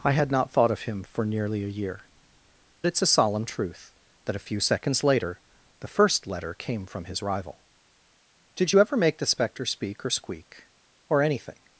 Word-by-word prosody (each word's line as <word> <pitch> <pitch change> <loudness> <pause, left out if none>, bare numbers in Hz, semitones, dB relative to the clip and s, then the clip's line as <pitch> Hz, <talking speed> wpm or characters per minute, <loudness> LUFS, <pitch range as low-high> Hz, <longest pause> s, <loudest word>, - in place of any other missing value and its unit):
I 140 - +4
had 145 0 +2
not 130 -1 +1
thought 115 -1 +5
of 105 - -4
him 105 -5 -6
for 115 +3 -4
nearly 105 -1 -2
a - - -5
year. 100 -2 -6 0.8
It's 175 +1 +1
a - - +4
solemn 105 - +5
truth 115 - -7 0.3
that - - -3
a - - -8
few 105 - -6
seconds 135 +6 +2
later 130 -11 +2 0.4
the - - -11
first 205 -3 +4
letter 90 -3 -7
came 110 -3 -6
from 90 -2 -11
his 95 +2 -5
rival." 95 -5 -5 0.9
"Did 185 0 +1
you 195 - +8
ever 210 +7 +5
make 160 - +3
the - - -4
spectre - - +1
speak 100 0 -4
or - - -3
squeak, - - -5 0.4
or 145 -3 +4
anything?" 145 -4 -2
110 Hz, 190 wpm, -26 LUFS, 100-145 Hz, 0.9 s, you